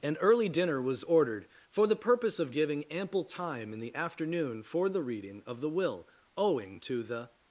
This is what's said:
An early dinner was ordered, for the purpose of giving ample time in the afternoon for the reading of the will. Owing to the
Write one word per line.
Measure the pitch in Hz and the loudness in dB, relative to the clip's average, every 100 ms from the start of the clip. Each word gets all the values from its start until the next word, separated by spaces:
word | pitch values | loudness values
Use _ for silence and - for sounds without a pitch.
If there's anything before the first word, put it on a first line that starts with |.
An | 143 156 | -2 2
early | 190 240 208 | 6 6 4
dinner | 151 180 135 | 2 2 0
was | 127 127 | 0 -2
ordered, | - 165 131 107 92 - _ | 4 6 6 0 -8 -20 _
for | - | 2
the | 214 | 4
purpose | 208 220 240 226 - | 4 4 4 2 0
of | 143 | -2
giving | 147 151 147 | 0 0 0
ample | 147 160 196 190 | -4 -6 -2 -2
time | 165 - 175 127 107 | -2 -6 -6 -6 -6
in | 110 | -8
the | 117 | -8
afternoon | 131 165 - 160 170 143 110 | -4 -6 -4 -4 -2 -2 -4
for | 107 170 190 | -4 0 0
the | 190 | 0
reading | 131 110 98 101 | -2 -6 -8 -12
of | - 120 | -12 -6
the | 151 | -4
will. | 165 175 95 - _ _ | 0 -2 -4 -12 _ _
Owing | - 208 139 95 90 | 0 2 2 -4 -10
to | - 123 | -4 -4
the | 110 117 123 _ _ | -4 -8 -8 _ _